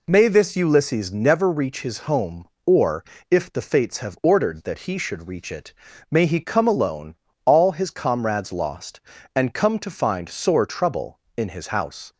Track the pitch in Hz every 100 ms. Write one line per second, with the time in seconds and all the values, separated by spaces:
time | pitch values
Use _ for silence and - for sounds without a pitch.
0 | - 190 226 202 202 185 170 147 - 113
1 | 95 104 123 165 190 151 135 - 127 110
2 | - 143 90 87 - _ - 180 92 78
3 | - - _ 180 - 131 - 151 117 -
4 | 110 87 160 190 107 80 95 82 - 185
5 | - 85 82 92 - 80 - _ - -
6 | _ 156 170 165 - 226 226 185 95 76
7 | 78 85 _ _ - 151 185 156 190 -
8 | 135 120 113 104 98 87 76 76 - -
9 | _ - - - 131 - 214 220 202 -
10 | 117 95 87 - - 156 104 - 175 90
11 | 55 _ _ - 107 85 - 104 76 -
12 | -